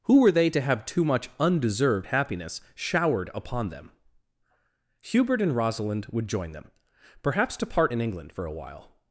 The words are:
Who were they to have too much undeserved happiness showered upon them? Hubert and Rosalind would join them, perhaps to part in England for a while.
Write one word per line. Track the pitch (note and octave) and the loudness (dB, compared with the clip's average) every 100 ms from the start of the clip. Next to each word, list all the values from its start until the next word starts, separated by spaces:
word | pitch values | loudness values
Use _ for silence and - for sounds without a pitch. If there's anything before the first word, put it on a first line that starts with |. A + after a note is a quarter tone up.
Who | - C4+ | 6 8
were | A#3 | 8
they | E3 E3 | 6 2
to | D3 | 2
have | C3+ A#2+ | 0 -2
too | - - | 0 0
much | D#3 B2+ - - | 2 0 -2 -2
undeserved | D#3 F3 A#2+ G#2 C3+ G2+ F#2 | 2 2 0 2 2 0 0
happiness | C3 C#3 F2 E2 - - | -4 -2 -6 -8 -12 -16
showered | - - F3 E3 A2 F2+ | -10 -4 0 0 0 -4
upon | G#2+ - B2 G#2 | -8 -6 -4 -4
them? | C#2+ - _ _ _ _ _ _ _ _ _ _ _ | -8 -18 _ _ _ _ _ _ _ _ _ _ _
Hubert | - A#3 C4 B3 | 0 2 2 2
and | F#3+ A#2+ | 2 2
Rosalind | A2+ A2 G#2 G#2+ G2+ | 0 -2 -4 -4 -4
would | A2+ A2 | -6 -4
join | G#2 E2 | -6 -6
them, | D#2 - _ _ _ - - | -12 -18 _ _ _ -20 -6
perhaps | C#3+ F#3 A#3+ - | -4 -2 -2 -4
to | - | -2
part | - D#3+ | 0 0
in | A#2+ | 0
England | A#2 F2+ D2 | -4 -6 -10
for | - | -8
a | E2+ | -8
while. | D#2 C2+ D2 - _ _ | -8 -12 -16 -20 _ _